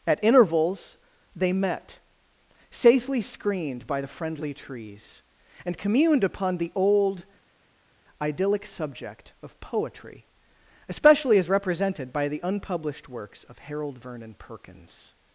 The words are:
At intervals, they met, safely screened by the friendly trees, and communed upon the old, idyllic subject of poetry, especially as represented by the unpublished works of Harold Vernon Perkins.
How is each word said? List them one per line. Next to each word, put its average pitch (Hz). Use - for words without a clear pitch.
At 156
intervals, 190
they 180
met, 190
safely 254
screened 165
by 139
the 139
friendly 151
trees, 107
and 175
communed 262
upon 185
the 170
old, 196
idyllic 185
subject 127
of -
poetry, -
especially 262
as 170
represented 185
by 147
the 147
unpublished 175
works 117
of -
Harold 147
Vernon 113
Perkins. -